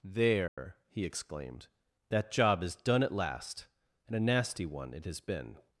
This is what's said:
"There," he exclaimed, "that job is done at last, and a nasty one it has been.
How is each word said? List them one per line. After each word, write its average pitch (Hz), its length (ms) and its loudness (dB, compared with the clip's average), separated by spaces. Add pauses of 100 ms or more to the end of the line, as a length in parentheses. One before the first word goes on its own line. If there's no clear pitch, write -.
"There," 101 720 2 (120)
he 101 160 -2
exclaimed, 71 600 -8 (420)
"that 107 220 0
job 104 320 4
is 87 120 -4
done 127 280 4
at - 80 0
last, 87 560 -4 (400)
and 117 80 -4
a 110 100 2
nasty 123 400 0
one 69 300 -8
it 80 100 -12
has 85 140 -6
been. 64 380 -6 (220)